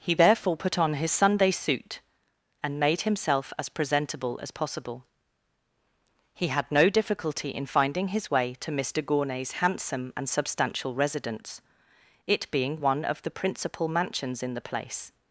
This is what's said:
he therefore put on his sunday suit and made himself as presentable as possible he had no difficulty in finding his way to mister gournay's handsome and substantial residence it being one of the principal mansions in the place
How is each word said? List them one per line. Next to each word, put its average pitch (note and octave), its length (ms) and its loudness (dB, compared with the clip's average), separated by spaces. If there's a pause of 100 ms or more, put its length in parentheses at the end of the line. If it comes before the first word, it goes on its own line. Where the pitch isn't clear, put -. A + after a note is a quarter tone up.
he E3+ 120 0
therefore F3 420 6
put - 240 -2
on D#3+ 140 2
his D3+ 180 0
sunday G3 400 4
suit - 480 -4 (640)
and C#3+ 160 -4
made D3 220 2
himself D#3 580 0
as D3 80 -6
presentable C#3+ 720 -2
as - 120 -8
possible B2+ 520 -6 (1300)
he F3 140 -2
had C#3 240 -2
no D#3+ 180 8
difficulty D#3 640 -2
in C3+ 140 -6
finding D3 420 2
his G#3 220 -4
way B2 300 2
to - 100 -6
mister C#3+ 300 -2
gournay's C#3 580 -2
handsome C3 560 -2
and C3+ 140 -6
substantial - 680 -2
residence C3+ 680 -2 (680)
it G3 260 -2
being C#3+ 280 0
one C#3+ 280 0
of - 160 -4
the D#3+ 80 -4
principal - 580 -2
mansions D3 540 -2
in B2+ 100 -4
the A#2+ 80 -6
place - 520 -8 (180)